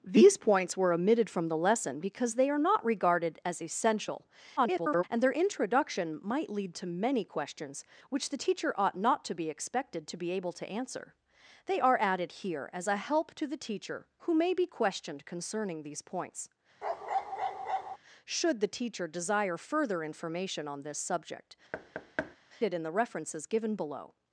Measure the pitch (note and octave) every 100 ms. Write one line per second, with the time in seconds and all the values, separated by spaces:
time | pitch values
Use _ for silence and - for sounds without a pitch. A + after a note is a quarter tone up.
0 | F#3+ G#3 F#4+ - - F#3+ F3+ - F#3 E3+
1 | F#3 A#3 G#3 F#3+ E3 D#3+ F3+ A#3 - C3+
2 | F#3+ - B3 A3+ C4+ D4 E4 G#4+ A3+ G#3+
3 | F3+ F3 E3 - F3+ E3+ E3 - A3+ G#3+
4 | - C#3+ _ - - - B3+ F4+ E4 E4+
5 | - A#3 B3+ C#4 G4 - G#3+ A#3+ D4+ -
6 | E3+ D#3 G3 A#3 - G#3 F#3+ - F3+ F3
7 | A#3+ C4 F3 D#3+ C#3+ - C#3+ C#3 - -
8 | - C#4 - B3+ - F4+ D#4 - G3 F3+
9 | A3+ C#4 - F3+ D#3+ C#3+ - B3 C4+ E3+
10 | D3+ F3+ F3 F#3 F3+ E3+ - G3+ C4 -
11 | - _ _ _ - - - F#4+ B3+ B3
12 | G#3 F#3 E3 - G3 D3+ B2 F3+ F#3 G3+
13 | - D#4 E4 - D4 C#4+ - G3+ - D3
14 | - _ - D#4+ F4 F4+ F4 - G#3+ -
15 | - F3+ - F3 - A3 G3+ D#3+ D3 D3
16 | - F#3 C#3 - - _ _ _ E5 -
17 | F#5+ G5 G5 G5 F#5+ F#5+ F#5+ F#5+ - -
18 | - - - - E4+ A#3+ G3+ - A#3+ -
19 | E3+ F3 E3+ G#3 G3+ E3 - D4+ C4+ F3+
20 | D#3 D3+ E3 E3 F#3+ - D3+ C#3+ C#3+ D3
21 | - F3 D#3 - _ - - - - -
22 | - - - - _ - G#3+ E3+ D#3+ F3+
23 | A#3 E3+ D#3 D#3+ - A3 A3 G3+ D#3 C3
24 | D#2 _ _